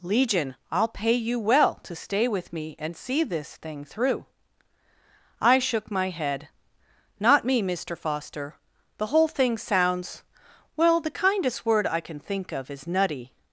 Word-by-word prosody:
"Legion, 185 - +1 0.2
I'll 220 - +3
pay 225 +1 0
you 240 0 -1
well 235 +7 +5
to 170 - -10
stay 205 +7 0
with 200 -7 -4
me 155 -2 -7
and 160 +2 -6
see 270 - 0
this 165 - -6
thing 150 -2 -9
through." 245 - -1 1.1
I 255 +2 +7
shook 225 -5 -1
my 190 -1 0
head. 150 -4 -4 0.7
"Not 250 +7 +6
me, 255 -2 +3
Mister 180 -2 -4
Foster. 150 -2 -6 0.4
The 215 - -1
whole 320 +6 +5
thing 260 -7 +1
sounds 180 -3 0 0.5
well, 335 +1 +5
the 315 - -4
kindest 375 - +1
word 220 -2 +4
I 165 - 0
can 160 -3 -10
think 195 +2 -5
of 135 +1 -6
is 140 +3 -10
'nutty.'" 160 -9 -1
195 Hz, 160 wpm, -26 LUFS, 160-245 Hz, 1.1 s, I